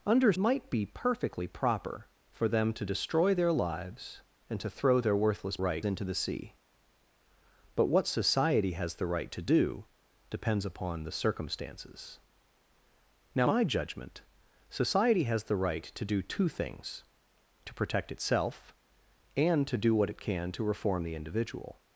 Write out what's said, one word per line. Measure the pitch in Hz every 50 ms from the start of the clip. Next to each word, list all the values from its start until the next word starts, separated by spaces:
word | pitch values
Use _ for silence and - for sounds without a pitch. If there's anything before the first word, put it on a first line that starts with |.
| _
Under | 208 226 262 262 226 165
might | 180 196 226 262 269 - -
be | - 113 101
perfectly | - - - - 247 240 - - 113 - - 90
proper | - - - - 123 113 101 - - - - - _ _ _ _ _
for | _ - 117 107
them | 110 110 110 110 110
to | - 107
destroy | 98 95 - - - - 160 175 196
their | 196 175 175 170
lives | 165 135 92 85 82 85 87 90 117 - - - - - _ _ _ _ _ _
and | 117 101
to | - 107
throw | - - - 135 127 127
their | 107 110 104
worthless | 101 107 107 104 - - 98 92 -
right | 95 90 80 85 98
into | 101 98 - 101
the | 90 92
sea. | - - - - - - - - _ _ _ _ _ _ _ _ _ _ _ _ _ _ _ _ _ _ _ _ _ _ - _
But | 117 104
what | - 151 190 185
society | - - 120 101 - - 135 139 165 151 113 95 95 85
has | 82 92 85 -
the | - 95
right | 85 87 85 - -
to | - -
do | 87 113 156 160 104 73 55 - - _ _ _ _ _ _ _ _ _
depends | - 101 - 113 110 104 98
upon | 95 - - 95 87 85 82
the | 78 78
circumstances. | - - - 110 101 - 82 76 - - - 64 - - - - - - - - - - _ _ _ _ _ _ _ _ _ _ _ _ _ _ _ _ _ _ _ _ _ _ _
Now, | 135 127
my | 127 196 247 233
judgment, | 151 - 87 73 - - - 64 - - - - _ _ _ _ _ _ _ _ _
society | - - 123 - - 190 226 247 220 190 143
has | 117 117 110 -
the | - 107
right | 92 95 90 80 78 -
to | - - - 104
do | 98 107 98
two | 92 - - - 190 160
things | - - 78 65 - - - - - - - _ _ _ _ _ _ _ _ _ _ _ _
to | - -
protect | - 110 - - 101 - -
itself | - - - - 127 101 80 110 - - - - - _ _ _ _ _ _ _ _ _ _ _ _
and | 135 151 175 170 151 139
to | - -
do | 104 101 117 110
what | 107 101 98
it | 101 -
can | - - 98 87 85 92 90
to | - 110
reform | 104 101 - - 104 92 90 85
the | 85 80
individual. | 78 78 80 87 110 117 - - - - - - _ _ _ _